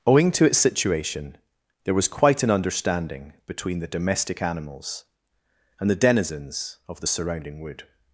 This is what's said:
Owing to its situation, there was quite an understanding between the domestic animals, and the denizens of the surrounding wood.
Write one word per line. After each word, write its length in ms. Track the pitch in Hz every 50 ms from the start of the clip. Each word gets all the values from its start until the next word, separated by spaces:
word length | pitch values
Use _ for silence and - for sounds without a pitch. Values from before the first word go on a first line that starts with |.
| _
Owing 240 | 123 131 147 170 180
to 140 | 175 - 160
its 120 | 147 139
situation, 800 | - - - - - - 101 87 78 78 - - 76 73 71 71 _ _ _ _ _ _ _ _ _ _
there 100 | - 95
was 140 | 98 90
quite 340 | - - - 147 143 139 -
an 80 | - 113
understanding 840 | 104 98 90 92 - - - 101 87 87 82 76 71 67 71 73 - _ _
between 340 | - 92 - - 92 90 87
the 80 | 80
domestic 540 | 78 - 85 87 92 95 - - - 92 -
animals, 640 | 98 85 85 82 76 73 69 69 - - - - _ _ _ _ _ _ _ _ _ _ _ _ _ _ _ _
and 100 | 98 104
the 60 | 101
denizens 840 | 85 127 123 120 113 90 - 78 73 71 69 69 - - - - _ _ -
of 120 | 85 -
the 60 | -
surrounding 540 | - - - 85 85 85 80 73 73 73 76
wood. 240 | 80 78 71 - - _ _ _ _ _